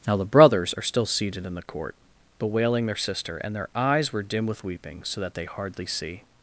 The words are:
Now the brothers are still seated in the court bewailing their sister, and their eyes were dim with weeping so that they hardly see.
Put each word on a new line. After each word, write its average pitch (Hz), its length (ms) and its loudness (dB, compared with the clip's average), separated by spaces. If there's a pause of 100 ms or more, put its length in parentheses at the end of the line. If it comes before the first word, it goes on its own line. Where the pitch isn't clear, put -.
Now 104 100 2
the 95 80 0
brothers 113 520 8
are - 60 -8
still - 220 0
seated 95 400 -4
in 92 100 -8
the 85 60 -8
court - 340 -10 (460)
bewailing 113 460 2
their 104 80 -2
sister, 90 480 -6
and 104 120 -6
their 104 200 -6
eyes 139 360 2
were 107 120 -2
dim 110 240 -2
with 107 160 -6
weeping 85 400 -8
so - 180 -6
that 90 160 -6
they 85 80 -6
hardly 95 420 -8
see. 87 380 -8 (200)